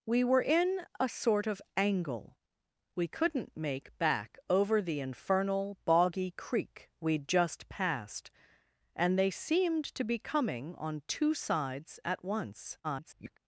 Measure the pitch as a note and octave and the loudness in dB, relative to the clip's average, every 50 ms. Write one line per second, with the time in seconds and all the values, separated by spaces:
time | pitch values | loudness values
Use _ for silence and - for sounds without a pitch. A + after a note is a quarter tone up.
0 | _ A3 A#3 B3 B3 A#3+ C4 C4 - - D#4 E4+ F4+ F#4 F#4+ F#4+ E4+ - _ - | _ 2 2 2 4 4 4 4 4 4 2 4 4 2 0 -2 -6 -10 _ -2
1 | C#4 A#3+ - - - A#3+ G#3+ G#3 G#3 A3 G#3 - - _ _ F#3+ G3 G#3 G3+ F#3 | -2 -2 -2 0 2 2 2 2 0 -2 -6 -6 -10 _ _ 0 0 2 2 0
2 | E3+ - F3 - - - - _ _ _ _ _ _ _ _ _ _ _ _ F#3 | 0 -2 -4 -6 -8 -12 -20 _ _ _ _ _ _ _ _ _ _ _ _ -2
3 | F3 E3 - - D#4+ E4+ - C4 E3 - _ D#3 D#3 D3 C3+ C3+ _ - _ _ | -2 -2 0 0 0 0 0 -2 -4 -4 _ -6 -4 -4 -4 -4 _ -14 _ _
4 | E3+ D#3 C#3 A2 G#2 - - - _ - F3 G3 G3+ G3 A3 G#3+ F#3+ E3+ D#3 C#3+ | 0 2 2 0 -4 -8 -14 -20 _ 2 2 2 4 4 2 0 0 0 -4 -2
5 | C3+ C3 B2 - - - F#3+ F#3+ G3 G3 G3 G3 G3 G3+ G3+ _ _ - E3 E3+ | -4 -6 -8 -8 -2 0 2 2 2 0 -2 -2 -4 -6 -10 _ _ 4 6 6
6 | F3+ F3+ E3 F#3+ F#3 F#3 - - - - - G#3+ B2+ - _ - - _ _ _ | 6 4 2 -2 -4 -4 -6 -10 -6 -2 -2 -2 -2 -2 _ -20 -20 _ _ _
7 | D#3+ D#3+ D#3+ D3+ C#3+ - F3+ F3+ F3 E3 - _ - _ - - G3 F3 D3 A#2+ | 0 0 0 0 0 2 2 2 4 2 -2 _ -16 _ -6 -4 -2 -2 -2 -4
8 | G#2 - - - _ - _ _ - _ _ _ _ _ _ _ _ _ _ - | -6 -8 -12 -14 _ -16 _ _ -20 _ _ _ _ _ _ _ _ _ _ 0
9 | E3+ F3+ F#3 F#3+ F#3+ G3 - - - - D#4 F#4 F#4 E4+ E4 D#4+ D4 - _ - | 2 2 4 4 2 0 0 -4 -4 0 2 2 2 2 0 -2 -4 -6 _ -4
10 | B3 G#3+ A#3+ G#3+ - - - D4+ C4 G3 C3 A#2 C3 D#3+ F3+ - - D#3 D3+ D3+ | -2 -2 -2 -4 -4 -2 0 0 0 0 -2 -4 -6 -8 -8 -6 -4 -4 -4 -6
11 | _ - - - D4 D4+ D#4 - - - F3+ D#3+ C#3+ C3 C3 C#3 D#3 - - - | _ -8 -2 0 0 0 0 0 -2 0 0 0 0 -2 -4 -6 -10 -12 -20 -10
12 | _ - F#3 - - F#3 G#3 A3 D#3+ G#2 G#2 - - - - _ - D#3 C#3+ C3+ | _ -6 -6 -4 -4 -4 -2 -2 -4 -6 -8 -12 -16 -16 -18 _ -6 -4 -4 -4
13 | D#3 - - _ - - _ _ _ | -8 -12 -20 _ -16 -16 _ _ _